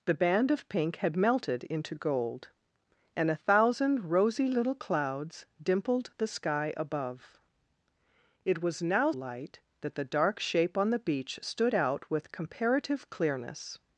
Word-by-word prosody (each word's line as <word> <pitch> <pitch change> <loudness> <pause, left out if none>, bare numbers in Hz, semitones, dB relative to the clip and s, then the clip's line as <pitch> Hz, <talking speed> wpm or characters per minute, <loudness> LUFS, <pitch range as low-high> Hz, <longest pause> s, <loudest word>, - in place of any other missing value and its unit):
The 175 -1 +2
band 200 +9 +4
of 295 -1 0
pink 165 -3 -1
had 175 -5 -1
melted 210 - +2
into 160 +1 -5
gold, 135 -7 -3 0.7
and 165 -1 +2
a 160 - +2
thousand 230 - +4
rosy 215 - +3
little 255 +1 +1
clouds 145 - -3 0.2
dimpled 240 +9 0
the 220 - +1
sky 150 -7 -2
above. 140 -5 -6 1.1
It 185 -3 +1
was 175 -1 -2
now 175 0 +3
light 130 -1 -8 0.2
that 150 - -7
the 145 - -2
dark 150 - +1
shape 175 +2 +1
on 200 +4 +3
the 240 -1 0
beach 145 - -3
stood 230 +1 0
out 160 -7 +1
with 155 -1 -3
comparative 250 - -1
clearness. 140 -8 -4
170 Hz, 145 wpm, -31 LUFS, 150-225 Hz, 1.1 s, band